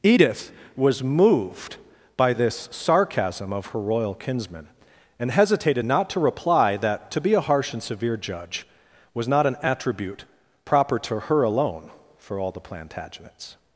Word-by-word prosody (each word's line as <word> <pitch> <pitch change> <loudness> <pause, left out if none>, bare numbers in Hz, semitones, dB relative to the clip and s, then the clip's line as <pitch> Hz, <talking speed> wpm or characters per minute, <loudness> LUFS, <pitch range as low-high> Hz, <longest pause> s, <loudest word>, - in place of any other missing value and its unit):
Edith 225 +5 +5 0.2
was 135 0 +2
moved 140 - +2 0.4
by 130 -1 +4
this 120 -2 -1
sarcasm 95 +2 0
of 100 -2 -6
her - - -6
royal 110 0 -1
kinsman, 95 - -7 0.5
and 120 +1 -3
hesitated 190 - +3
not 140 +11 +1
to 185 - -3
reply 155 - +3
that, 105 0 -3
"To 155 - -2
be 190 +4 +1
a 205 - +5
harsh 140 -3 0
and 115 - -8
severe 115 0 -4
judge 90 -4 -8 0.5
was 115 0 -4
not 145 +1 +4
an 130 -3 -1
attribute 110 -7 -3 0.4
proper 140 -1 +2
to 110 -2 -5
her 155 -1 +2
alone 110 0 -1 0.3
for 100 - -9
all 95 -1 -4
the - - -14
Plantagenets." 80 -5 -14
120 Hz, 155 wpm, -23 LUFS, 100-140 Hz, 0.5 s, Edith